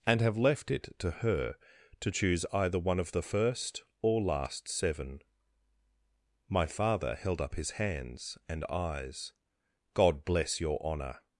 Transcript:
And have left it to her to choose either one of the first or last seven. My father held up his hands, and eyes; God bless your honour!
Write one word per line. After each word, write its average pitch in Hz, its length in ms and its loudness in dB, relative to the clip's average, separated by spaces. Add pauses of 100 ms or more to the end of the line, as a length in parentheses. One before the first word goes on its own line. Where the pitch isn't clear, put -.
And 113 140 4
have 113 180 2
left 135 340 2
it - 280 -2
to - 120 0
her 76 440 0 (440)
to 104 120 -2
choose 90 440 2
either 95 260 2
one 90 200 2
of 87 120 -4
the 85 100 0
first - 640 -2 (180)
or 113 200 2
last 71 460 -2
seven. 71 540 -4 (1300)
My 90 180 2
father 90 500 -2
held 87 260 -2
up - 140 -4
his - 160 -6
hands, 71 680 -6 (100)
and 82 160 -4
eyes; 73 680 -6 (640)
God 87 320 6
bless 85 340 0
your 76 240 0
honour! 73 360 -4 (200)